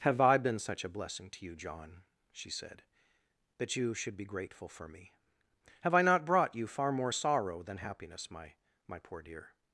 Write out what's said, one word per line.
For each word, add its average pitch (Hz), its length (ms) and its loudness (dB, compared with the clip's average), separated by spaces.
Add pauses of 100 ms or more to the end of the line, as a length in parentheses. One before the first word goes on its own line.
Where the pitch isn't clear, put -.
"Have 131 180 4
I 135 200 8
been 123 180 0
such - 260 -6
a 95 60 -6
blessing 92 400 -8
to - 160 -14
you, 85 100 -10
John," 80 500 -12 (260)
she - 180 -14
said, - 320 -10 (760)
"that 123 160 -2
you 120 180 0
should 104 240 -6
be 101 80 -8
grateful 95 420 -8
for 82 200 -14
me? 87 240 -18 (680)
Have 170 120 2
I 175 80 10
not 180 240 6
brought 170 300 4
you 117 100 -2
far 139 260 0
more 127 220 0
sorrow 104 500 0
than 92 180 -10
happiness, 98 520 -12
my 80 220 -14 (340)
my 90 100 -8
poor 82 240 -12
dear?" 80 340 -16 (180)